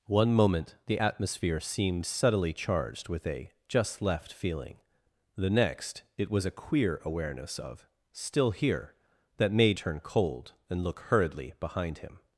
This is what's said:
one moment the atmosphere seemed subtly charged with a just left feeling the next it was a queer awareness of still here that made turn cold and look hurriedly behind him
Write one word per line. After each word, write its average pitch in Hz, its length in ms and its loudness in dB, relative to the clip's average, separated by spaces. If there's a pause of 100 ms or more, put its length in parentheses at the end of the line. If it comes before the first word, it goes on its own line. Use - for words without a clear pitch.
one 110 260 4
moment 98 420 4 (120)
the 107 120 0
atmosphere 95 640 0
seemed 90 460 -2
subtly 98 460 2
charged 71 560 -4
with 85 180 -4
a 67 260 -6 (140)
just - 340 -2
left 92 320 -2
feeling 80 460 -6 (560)
the 95 160 0
next 104 520 0 (140)
it 101 140 -4
was 101 140 0
a 92 60 -2
queer 107 540 -2
awareness 76 540 -6
of 62 260 -12 (280)
still - 380 0
here 98 440 -2 (420)
that 104 160 2
made 110 260 6
turn 80 260 -4
cold 73 540 -2 (160)
and 90 140 -2
look 87 160 -4
hurriedly 76 600 0
behind 85 400 -4
him - 200 -16 (180)